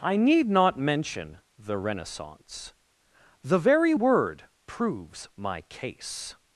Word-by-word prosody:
I 185 Hz, +4 st, 0 dB
need 280 Hz, +4 st, +5 dB
not 185 Hz, -5 st, +4 dB
mention 135 Hz, -, -3 dB, 0.2 s
the 105 Hz, -2 st, -7 dB
Renaissance, 95 Hz, -7 st, -9 dB, 0.7 s
the 185 Hz, -, +3 dB
very 310 Hz, -, +4 dB
word 260 Hz, -4 st, +2 dB, 0.2 s
proves 180 Hz, -, -6 dB
my -, -, -8 dB
case. -, -, -10 dB
180 Hz, 110 wpm, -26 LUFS, -, 0.7 s, need